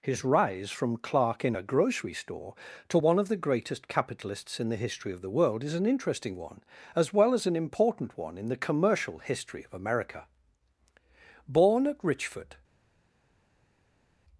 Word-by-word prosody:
His 135 -2 -3
rise 100 -7 +2
from 120 -3 -2
clerk 120 0 +1
in 125 -3 +1
a 95 - -4
grocery 135 - +1
store 450 - -10 0.3
to 175 - +4
one 165 +2 +6
of 205 0 +1
the 220 - +1
greatest 140 - -3
capitalists - - -4
in 115 -1 -2
the 115 - -1
history 110 -3 -5
of 90 - -12
the 95 - -8
world 125 - +2
is 150 +2 -4
an 190 +6 +1
interesting 270 +2 -1
one, - - -14 0.3
as 165 +3 +1
well 210 +4 +6
as 220 -4 +1
an 175 -2 +2
important 165 - 0
one 80 +2 -8
in 100 +4 -8
the 130 -1 -3
commercial 165 +10 +1
history - - -6
of - - -26
America. - - -4 1.2
Born 200 - +6
at 290 -6 -3
Richford 150 -5 -4
150 Hz, 165 wpm, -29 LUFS, -, 1.2 s, one